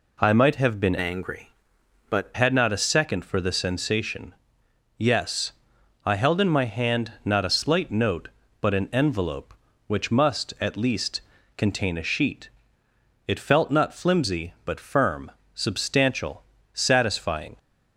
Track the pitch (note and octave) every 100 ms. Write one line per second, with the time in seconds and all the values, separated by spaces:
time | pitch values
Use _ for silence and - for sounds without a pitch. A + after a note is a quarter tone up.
0 | _ - G#2 A2 C#3 - C3 G#2 G2 F2+
1 | F2+ F#2 E2+ D2+ - _ _ _ _ _
2 | _ G#2 - - B2+ C3 A#2 G2+ - D#3
3 | D3+ F#2 - F#2+ F2+ - F#2+ F2+ - A2
4 | G#2+ - - _ _ _ _ _ _ _
5 | A2+ A2+ E2 - - _ _ _ _ _
6 | G2+ G2+ C3+ F3 G3 D3 B2 G#2 A#2+ A#2+
7 | A2 - G2+ G#2 F#2 - - F3 E3 G#2+
8 | A#2 E2 - _ _ _ G#2 G2 G2 B2
9 | D3 G#2+ F2 C#2 - - _ _ _ G#2
10 | - A#2 D3 A2+ - - G#2 F#2 B2 G2+
11 | - - _ _ _ - G#2+ - F#2+ E2
12 | E2 - C3+ - - _ _ _ _ _
13 | _ _ - G2+ - C#3+ - D#3 C#3 -
14 | F3 F3+ A2 F2 E2+ - - D#2+ - C#3+
15 | A#2 D2 C#2 _ _ - A#2 F#2+ - C#3
16 | C3+ - D2+ - _ _ _ - - B2+
17 | A2+ - - D#2 D2+ - _ _ _